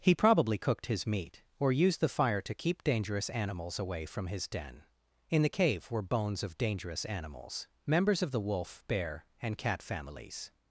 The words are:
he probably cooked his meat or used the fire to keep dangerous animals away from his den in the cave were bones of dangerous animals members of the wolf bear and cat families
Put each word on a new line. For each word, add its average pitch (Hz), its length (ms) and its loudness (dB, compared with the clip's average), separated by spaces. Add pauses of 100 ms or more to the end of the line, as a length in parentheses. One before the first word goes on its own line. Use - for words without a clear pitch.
he 180 140 8
probably 151 420 6
cooked - 300 0
his 110 180 -2
meat 101 380 -4 (160)
or 139 120 2
used 165 300 4
the 151 80 2
fire 113 320 2
to - 140 -6
keep - 280 -2
dangerous 104 460 0
animals 95 480 -4
away 90 300 -4
from 92 200 -6
his 95 200 -6
den 71 340 -8 (480)
in 156 140 4
the 147 120 0
cave 147 360 0
were 113 100 0
bones 104 400 -2
of 90 160 -6
dangerous 95 480 -2
animals 76 640 -8 (180)
members 185 380 4
of 147 80 -2
the 123 100 0
wolf 98 460 -2
bear 82 380 -2 (180)
and 110 160 -4
cat 101 240 -2
families - 680 -10 (180)